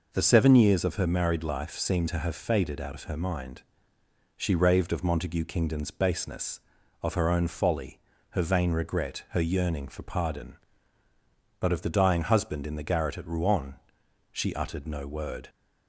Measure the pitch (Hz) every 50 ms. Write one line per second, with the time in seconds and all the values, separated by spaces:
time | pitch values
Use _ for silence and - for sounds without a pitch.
0 | _ _ _ - - - 123 113 107 135 131 127 110 104 98 87 - 87 - -
1 | 92 85 87 90 87 85 85 78 80 78 71 67 76 80 - - - - 95 87
2 | 82 80 - 76 71 85 80 - - - 113 104 90 73 73 71 69 69 69 -
3 | - - 80 73 87 92 85 71 64 65 64 - _ _ _ _ _ _ _ _
4 | _ _ _ _ _ _ _ _ - - 95 82 90 90 90 92 87 - 85 76
5 | 80 87 85 82 82 82 87 85 82 - - 85 82 80 80 76 76 - - _
6 | 95 92 90 - - - 64 - - - - - _ _ _ _ _ _ _ _
7 | - 82 - 87 82 82 87 87 87 82 - - 104 90 82 73 67 69 - _
8 | _ _ _ _ _ _ - 107 85 82 95 90 90 87 82 82 80 - - 87
9 | 73 67 - - - _ - 90 82 82 90 92 90 87 82 73 69 69 - -
10 | - - - 92 85 80 76 69 60 62 62 _ _ _ _ _ _ _ _ _
11 | _ _ _ _ _ _ _ _ _ _ _ _ - 87 87 80 - 87 78 98
12 | 95 92 90 85 80 - 113 107 98 - 82 76 69 76 76 76 73 - 90 80
13 | 80 73 - 85 76 85 85 82 82 98 104 80 67 69 67 - _ _ _ _
14 | _ _ _ _ _ _ _ - - 98 - - 76 - - 76 71 76 73 71
15 | 69 71 73 78 76 71 64 65 - - _ _ _ _ _ _ _